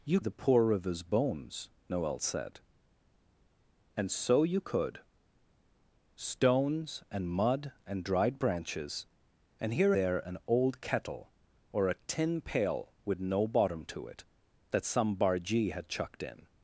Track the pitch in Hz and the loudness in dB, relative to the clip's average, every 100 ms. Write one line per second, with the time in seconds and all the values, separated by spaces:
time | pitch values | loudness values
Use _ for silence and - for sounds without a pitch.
0 | - 190 110 - - 123 113 101 92 85 | 2 0 0 -2 4 6 6 2 0 -4
1 | 85 107 139 80 60 - - _ _ 90 | 0 0 2 -2 -8 -12 -14 _ _ -2
2 | 78 64 - 76 50 - _ _ _ _ | -2 -4 -4 -4 -6 -12 _ _ _ _
3 | _ _ _ _ _ _ _ _ _ - | _ _ _ _ _ _ _ _ _ -4
4 | 98 - - 127 165 190 - 98 71 - | -2 -2 2 4 4 0 0 -2 -2 -6
5 | _ _ _ _ _ _ _ _ _ _ | _ _ _ _ _ _ _ _ _ _
6 | _ - - - 127 131 139 156 156 - | _ -12 -12 2 4 4 2 -2 -6 -14
7 | - 101 90 87 113 139 143 - - 98 | -8 -4 -2 2 2 0 -4 -14 -8 -6
8 | 87 90 110 135 123 87 80 82 73 - | 0 2 2 2 0 0 -4 -8 -8 -10
9 | - _ _ _ _ _ 110 123 202 190 | -14 _ _ _ _ _ -4 2 2 4
10 | 92 90 - 90 - 120 131 - - 120 | 2 0 -4 -10 0 2 2 -2 -2 -2
11 | - 64 - _ _ _ _ 110 95 90 | -2 -10 -14 _ _ _ _ 0 0 0
12 | - - 160 165 - 131 98 69 - _ | -6 -2 -2 -2 -2 0 0 -2 -8 _
13 | - 92 92 98 110 117 98 80 76 - | -6 -2 0 0 2 2 2 0 -8 -10
14 | 58 - - _ _ _ _ 101 - 131 | -10 -14 -20 _ _ _ _ -4 0 0
15 | 107 95 98 92 90 113 101 90 - - | 0 2 2 2 2 0 0 -4 -8 -6
16 | 85 - 73 55 - _ | -6 -8 -12 -12 -20 _